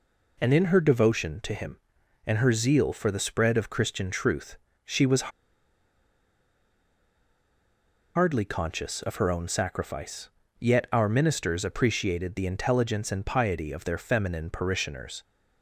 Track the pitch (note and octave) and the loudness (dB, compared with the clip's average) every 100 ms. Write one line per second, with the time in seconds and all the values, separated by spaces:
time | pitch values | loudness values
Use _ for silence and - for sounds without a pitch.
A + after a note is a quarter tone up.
0 | _ _ _ _ A#2+ C#3+ F#3 F#3+ D3+ A#2+ | _ _ _ _ 4 4 6 4 6 6
1 | A2 A2 D#2+ D#2 - G#2+ F2 B1+ _ _ | 4 4 -4 -8 -8 -6 -8 -10 _ _
2 | _ _ - A2 B2+ A2 B2 C#3+ D2 - | _ _ -2 2 2 2 4 4 2 0
3 | G#2+ G2 - - A2+ A#2 - - A2 - | -2 -2 -4 0 2 2 -2 -2 -2 -2
4 | F#2+ - B2 D2 - - _ _ - - | -6 0 0 0 -6 -20 _ _ -8 0
5 | C3+ C3 - _ _ _ _ _ _ _ | 2 2 0 _ _ _ _ _ _ _
6 | _ _ _ _ _ _ _ _ _ _ | _ _ _ _ _ _ _ _ _ _
7 | _ _ _ _ _ _ _ _ _ _ | _ _ _ _ _ _ _ _ _ _
8 | _ F3 F3+ C3 G2+ - E2 - - - | _ 0 2 2 -2 -2 -4 -4 -8 -6
9 | - - F#2 E2+ E2+ - F#2 - - C#2 | -8 0 0 0 -2 -2 -2 -4 -6 -8
10 | - - - _ _ _ A#2 A#2+ - A#2 | -10 -14 -18 _ _ _ 2 2 2 0
11 | G#2 A#2 D#3+ - F2 E2+ G2 - A#2+ - | 2 2 2 0 -2 -2 -4 0 0 2
12 | G2+ F2 F2+ F#2+ F#2 F#2 - B2 A2+ G#2+ | -2 -2 -4 -4 -4 -2 0 0 0 -4
13 | G#2+ G2 - C3 A2 E2 D#2 D2 - E2+ | -4 -6 -2 0 0 -2 -4 -6 -4 -6
14 | - A#2 F#2+ E2+ E2 - F#2 F#2+ - C2+ | 0 0 0 -4 -6 -4 -2 -2 -4 -8
15 | A#1+ - _ _ _ _ | -14 -16 _ _ _ _